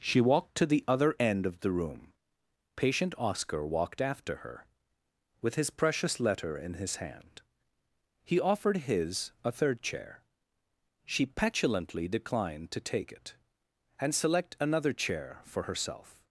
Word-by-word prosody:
She 130 - +5
walked 140 +9 +5
to 170 - +5
the 150 -2 +3
other 145 +5 +5
end 105 -5 +3
of 90 -2 -3
the 100 - 0
room. 85 -5 -4 0.6
Patient 150 +8 +2
Oscar 75 - -1
walked 80 - -2
after 135 +1 -3
her, - - -13 0.8
with 115 0 0
his 150 +2 +1
precious 160 +1 +1
letter 85 -10 0
in 85 +3 -8
his 95 +1 -3
hand. - - -12 0.8
He 175 - +3
offered 205 +2 +3
his 90 - -1
a 120 - 0
third 125 -1 0
chair. - - -6 0.8
She 140 - +1
petulantly 95 - 0
declined 90 -6 -3
to - - -3
take - - -4
it, - - -15 0.6
and 140 +2 +1
select 175 +2 +2
another 150 0 +2
chair - - -3
for - - -5
herself. - - -5
130 Hz, 145 wpm, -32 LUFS, 95-155 Hz, 0.8 s, She